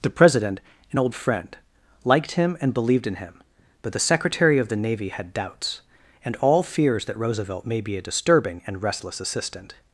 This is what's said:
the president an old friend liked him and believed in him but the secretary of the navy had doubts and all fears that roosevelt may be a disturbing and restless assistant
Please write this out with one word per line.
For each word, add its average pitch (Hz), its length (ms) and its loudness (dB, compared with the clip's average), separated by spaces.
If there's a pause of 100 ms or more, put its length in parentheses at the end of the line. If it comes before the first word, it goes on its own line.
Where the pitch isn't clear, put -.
the 127 80 -2
president 107 520 4 (300)
an 135 80 0
old 127 160 0
friend - 420 -4 (480)
liked 139 280 2
him 175 280 0
and 135 120 0
believed 120 340 2
in 98 100 -4
him 90 260 -16 (400)
but 104 100 -6
the - 80 -4
secretary 160 580 2
of 117 100 0
the 113 80 -2
navy 104 340 -2
had 90 240 -12
doubts - 480 -8 (420)
and 117 120 -6
all 151 260 4
fears 139 440 0
that 107 120 -8
roosevelt 104 480 -4
may 113 140 -2
be 101 160 -6
a 92 60 -8
disturbing 92 640 2
and 95 160 -8
restless 101 380 -6
assistant 95 540 -10 (200)